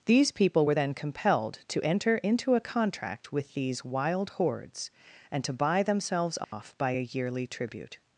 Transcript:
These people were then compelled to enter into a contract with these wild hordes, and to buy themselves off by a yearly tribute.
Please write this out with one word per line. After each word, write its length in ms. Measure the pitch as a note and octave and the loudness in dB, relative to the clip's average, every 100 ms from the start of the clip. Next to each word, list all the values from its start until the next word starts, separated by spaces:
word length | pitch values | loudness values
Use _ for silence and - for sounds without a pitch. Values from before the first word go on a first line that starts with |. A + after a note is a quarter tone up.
These 260 | - A#3+ C#4+ | 6 6 6
people 340 | - F#3+ D#3+ | 4 4 6
were 140 | D3 | 4
then 200 | D3+ C#3 | 4 0
compelled 640 | C#3 D3+ - G#3 C#3+ A2 - - | -2 -6 0 2 2 0 -8 -6
to 140 | - | -2
enter 360 | D3+ F#3+ A3+ A3+ | 0 0 2 0
into 360 | G3 A#3 - | 2 0 2
a 60 | A#3+ | 0
contract 720 | - A#3 G#3+ - G#2 G2+ - | 0 -2 -2 -2 -8 -10 -6
with 220 | C#3+ C3+ | -6 -4
these 300 | C#3+ C3 B2 | -4 -4 -4
wild 460 | B2+ C3 D3 F3+ G3 | -4 -2 0 -2 -4
hordes, 600 | - E3+ A2+ - - - _ - - - | 0 0 0 -10 -14 -14 _ -20 -20 -8
and 100 | D3 B2+ | -6 -4
to 80 | |
buy 280 | B2+ D3 F#3 | -2 0 2
themselves 520 | G3+ G#3 - F3 E3+ D#3+ | 2 0 0 -2 -2 -4
off 380 | - G#2+ - _ | -8 -10 -14 _
by 160 | C3 | -2
a 180 | B2+ B2 | -2 -4
yearly 380 | C3+ B2 B2+ B2+ | -4 -4 -4 -6
tribute. 540 | - A#2 G#2 C2 - _ | -6 -8 -8 -14 -18 _